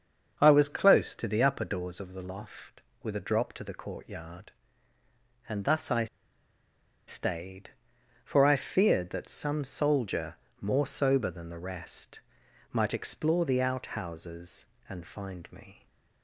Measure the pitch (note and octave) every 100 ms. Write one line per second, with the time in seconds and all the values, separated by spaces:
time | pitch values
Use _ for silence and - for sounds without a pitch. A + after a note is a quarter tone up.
0 | _ _ _ _ D3+ D3 C#3+ - G3 F3+
1 | - - A#2 G#2+ C3+ - F#2 F#2+ F2+ F2
2 | F#2 F#2 F2+ F#2+ A2 - - - _ _
3 | A2 G2+ F#2+ A2 B2 - G2+ F#2 - F#2
4 | - F2+ E2 F2 G2+ _ _ _ _ _
5 | _ _ _ _ - G#2 G2+ D#3 - A#2
6 | A2+ _ _ _ _ _ _ _ _ _
7 | - - G#2+ E2+ F#2 F#2+ - _ _ _
8 | _ _ - C#3+ C#3+ C#3+ - - G#3 A2
9 | F2+ F#2+ - - D3 D3+ C#3 - D3 D3
10 | G#2+ F2 D#2 - _ _ G2 C3 C#3 -
11 | C3+ C3+ G#2 F2 E2 E2+ F#2 F2+ F2 -
12 | - - _ _ _ _ _ B2 G#2+ A2
13 | - - D3+ F3 D#3 B2+ B2+ C3 - -
14 | F2+ E2 E2+ E2+ F2 - - _ - F#2
15 | E2 - G2 F2+ E2+ E2+ G2 G2 _ _
16 | _ _